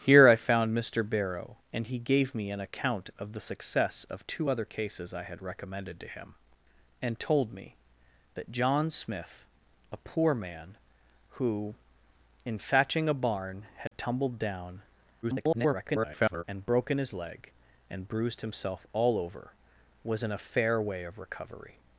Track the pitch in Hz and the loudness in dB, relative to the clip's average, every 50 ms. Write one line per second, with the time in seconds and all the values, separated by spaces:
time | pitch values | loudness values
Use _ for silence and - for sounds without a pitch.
0 | - - 139 143 135 123 113 110 - - 117 117 113 110 110 117 113 - - 117 | 8 10 12 12 12 12 10 8 6 2 4 4 4 2 2 0 0 0 0 0
1 | 107 107 113 107 98 92 90 87 - - - - _ _ - 117 117 120 127 120 | 0 2 0 0 0 0 -2 -4 -8 -10 -14 -20 _ _ -6 -6 -4 -4 -6 -6
2 | 120 120 135 139 135 127 - 113 104 98 101 101 98 - - - - 131 117 98 | 0 2 4 4 4 2 -2 -4 -4 -4 -4 -6 -6 -8 -8 -4 -2 -2 -2 -2
3 | 92 - - - 104 104 107 110 - - 101 - - - - 139 113 98 - - | -6 -12 -10 -10 -10 -8 -6 -6 -6 -6 -6 -6 -6 -2 0 0 0 0 -2 -6
4 | - - - 95 - - - - 160 143 131 117 104 - - - 110 101 - - | -6 -6 -10 -10 -8 -10 -6 -2 -2 0 0 -2 -4 -6 -6 -6 -6 -6 -6 -8
5 | 87 85 92 87 92 98 90 85 95 95 90 - - 92 98 98 98 95 87 82 | -10 -8 -8 -8 -8 -10 -12 -10 -8 -10 -8 -8 -10 -8 -8 -8 -8 -8 -10 -12
6 | - - - - - - - _ _ _ - _ _ _ _ - - _ _ _ | -12 -12 -12 -14 -14 -16 -20 _ _ _ -20 _ _ _ _ -20 -20 _ _ _
7 | - 120 117 - - - 156 147 127 110 117 98 98 92 - _ _ _ _ _ | -4 -4 -4 -4 0 2 2 2 2 0 -4 -12 -14 -14 -18 _ _ _ _ _
8 | - _ _ _ _ _ _ - - - 120 123 123 131 139 147 156 160 151 - | -20 _ _ _ _ _ _ -10 -10 -6 -2 0 2 2 2 2 0 0 -2 -4
9 | - - 107 90 85 - - - - _ _ _ _ _ _ _ _ _ - - | -4 -4 -6 -6 -8 -12 -18 -20 -20 _ _ _ _ _ _ _ _ _ -14 -14
10 | _ - - 165 165 160 143 117 95 87 85 80 78 90 101 - _ _ _ _ | _ -6 -2 2 2 2 2 0 -4 -8 -10 -12 -14 -16 -18 -20 _ _ _ _
11 | _ _ _ _ _ _ - - 131 120 107 104 104 104 107 - _ _ _ _ | _ _ _ _ _ _ -6 -2 0 0 0 0 -4 -6 -10 -14 _ _ _ _
12 | _ _ _ _ _ _ _ _ _ 120 110 104 - - 147 131 139 - - 160 | _ _ _ _ _ _ _ _ _ -8 -6 -6 -2 2 4 4 4 4 0 0
13 | 160 156 147 131 127 117 107 95 95 95 95 98 104 - - - - - - - | 0 0 0 0 0 0 0 -2 -4 -8 -8 -10 -14 -16 -16 -10 -10 -10 -8 -4
14 | - 117 123 131 139 131 123 113 110 104 95 90 90 87 92 92 - - _ _ | -2 -2 0 0 0 -2 -2 -2 -4 -4 -2 -4 -8 -10 -12 -14 -18 -20 _ _
15 | _ _ _ _ - 117 131 131 - 160 160 117 120 156 131 92 - - 151 110 | _ _ _ _ -4 -2 -2 0 0 0 2 2 2 2 0 0 -2 -2 -2 -2
16 | 113 - - - 117 107 - 85 85 - 101 98 98 - 120 123 120 - 147 139 | -2 -4 0 2 2 2 2 -2 -6 -6 -8 -8 0 2 2 2 2 2 -2 -2
17 | 135 123 110 90 85 82 82 - - - _ _ _ - - _ _ _ - 95 | -2 -4 -4 -6 -6 -8 -10 -14 -18 -20 _ _ _ -20 -20 _ _ _ -10 -10
18 | 92 - 113 110 117 120 - - - 113 101 - - 98 95 - - _ - 107 | -8 -4 -2 0 0 0 -2 -4 -8 -8 -6 -4 -4 -4 -6 -6 -10 _ 0 2
19 | 117 123 117 101 87 87 - 71 50 - - _ - _ _ - - _ _ _ | 2 4 2 2 -2 -4 -8 -14 -16 -18 -20 _ -20 _ _ -20 -20 _ _ _
20 | - 117 110 104 117 107 104 95 - - - 127 113 113 117 113 107 104 95 90 | -4 -4 -2 -2 -2 -4 -4 -6 -8 0 0 2 2 4 2 2 0 -2 -4 -6
21 | 87 87 98 104 92 - - - - - - - - - - - _ _ _ | -8 -10 -10 -12 -12 -12 -10 -12 -12 -12 -12 -16 -16 -18 -20 -20 _ _ _